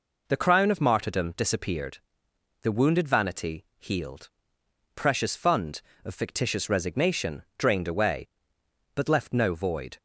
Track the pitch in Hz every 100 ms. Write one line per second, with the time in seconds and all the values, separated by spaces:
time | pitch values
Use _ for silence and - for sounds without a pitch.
0 | _ _ _ 139 - 180 202 202 139 110
1 | - 95 85 - 113 107 - 82 69 -
2 | _ _ _ _ _ _ 120 107 143 165
3 | 151 123 98 - 82 80 _ _ - 95
4 | 71 69 - _ _ _ _ _ _ -
5 | 147 127 113 - 175 147 80 - _ _
6 | - - 113 - 123 104 - 98 87 101
7 | 175 - 90 71 _ - 131 98 85 85
8 | 107 69 - _ _ _ _ _ _ -
9 | 143 151 - 123 107 82 92 78 64 -